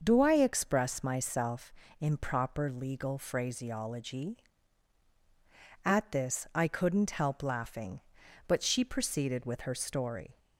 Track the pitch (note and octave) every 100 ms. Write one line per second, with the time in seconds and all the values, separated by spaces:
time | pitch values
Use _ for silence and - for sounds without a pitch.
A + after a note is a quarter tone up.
0 | - A#3+ C#4+ D#4 C4 - - C3+ B2+ -
1 | C3+ C3 - C3+ A#2 A#2+ - - - -
2 | D3+ D3 - C3 C3 - D3 B2 C3+ C3+
3 | C3+ C3+ - B2+ B2 A#2+ A#2+ A2 A2 A#2+
4 | A2+ B2+ D#3 A#3 _ _ _ _ _ _
5 | _ _ _ _ _ - - - - G3+
6 | - C#3 B2+ - - D#3+ E3 - F3+ F#3+
7 | G3+ - C#3+ C3+ C#3 B2 A#2 - G2+ A2
8 | _ - - - - F3 - - B3 -
9 | - - C#3 B2 A#2+ A#2+ - B2 - C#3+
10 | B2 A#2 - - _